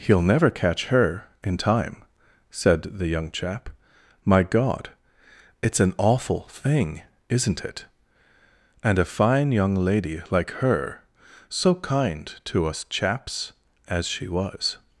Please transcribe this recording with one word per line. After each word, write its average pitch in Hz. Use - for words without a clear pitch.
'He'll 92
never 127
catch -
her 101
in 90
time,' 107
said 85
the 90
young 80
chap. 92
'My 95
God! 110
it's -
an 92
awful 101
thing, 113
isn't 120
it? -
and 101
a 90
fine 135
young 98
lady 92
like 87
her 82
so -
kind 131
to 87
us 78
chaps -
as 87
she -
was.' -